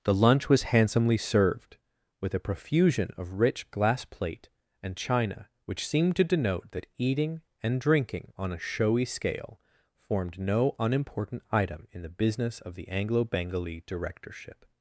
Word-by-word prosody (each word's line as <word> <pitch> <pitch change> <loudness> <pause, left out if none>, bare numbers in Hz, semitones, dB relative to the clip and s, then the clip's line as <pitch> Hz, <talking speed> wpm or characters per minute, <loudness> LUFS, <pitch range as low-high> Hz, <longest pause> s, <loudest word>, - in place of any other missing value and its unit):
The 100 - +3
lunch 120 +9 +6
was 135 -3 +7
handsomely 115 0 +4
served, 100 -3 +1 0.4
with - - -4
a - - 0
profusion 155 - +2
of 90 0 -9
rich 115 +7 +1
glass 110 +5 +1
plate, - - -8 0.3
and 95 -1 -8
china; 115 -4 -1 0.2
which - - -5
seemed 170 +4 +2
to 185 - +6
denote 140 - 0
that - - -8
eating 150 +6 -1 0.2
and 125 +3 -1
drinking 150 -4 +1
on 95 -1 -4
a 85 - -8
showy 115 +7 +1
scale 120 - -5 0.4
formed 90 -3 -4
no 110 +8 +1
unimportant 120 -1 -2
item 95 -8 -1
in 90 - -12
the 80 - -11
business 110 +5 -1
of 90 - -12
the 85 - -12
Anglo 105 +5 0
Bengalee 90 -4 -5
Directorship. 90 -2 -10
110 Hz, 155 wpm, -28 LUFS, 95-125 Hz, 0.4 s, was